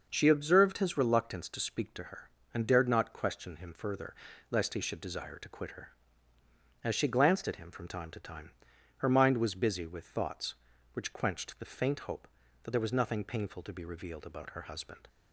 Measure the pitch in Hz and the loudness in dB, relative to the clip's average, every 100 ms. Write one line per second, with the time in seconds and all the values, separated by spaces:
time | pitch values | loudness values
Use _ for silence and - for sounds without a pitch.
0 | _ - 151 151 147 185 196 - 185 - | _ 4 6 6 6 6 6 4 0 2
1 | 120 117 - 90 - - - - 104 - | 4 4 2 -8 -8 -8 -6 -4 -6 -8
2 | 90 - - _ _ 117 110 127 127 117 | -12 -12 -18 _ _ -4 6 6 6 4
3 | 107 - 101 - 95 80 90 - 104 98 | 2 -2 -2 -2 -12 -10 -12 -8 -6 -6
4 | - - - - _ 117 98 110 - 87 | -8 -12 -20 -20 _ 0 0 -2 -4 -6
5 | 92 87 76 73 - - 90 - - _ | -6 -8 -8 -12 -14 -8 -10 -10 -18 _
6 | _ _ _ _ _ _ _ _ 117 - | _ _ _ _ _ _ _ _ -4 0
7 | 139 117 147 185 - - 85 - 87 90 | 2 6 6 4 -2 -6 -12 -12 -10 -8
8 | 82 85 - 80 78 _ _ _ _ _ | -8 -12 -12 -12 -14 _ _ _ _ _
9 | 135 131 131 120 110 92 110 90 82 85 | 4 6 6 6 2 2 0 0 -6 -10
10 | - - 82 - - - _ _ _ - | -6 -2 -2 -4 -10 -12 _ _ _ -8
11 | - - 107 90 - - - - 127 143 | -8 -2 -2 -2 -10 -12 -14 -2 -2 -2
12 | - 80 - _ _ _ - 117 110 127 | -6 -8 -10 _ _ _ -4 -2 0 0
13 | 117 107 101 113 101 - 92 90 85 82 | 0 -2 -2 -4 -4 -6 -10 -10 -8 -8
14 | 90 80 87 78 - - 85 76 - 78 | -8 -10 -10 -12 -10 -10 -10 -10 -12 -16
15 | - _ _ | -20 _ _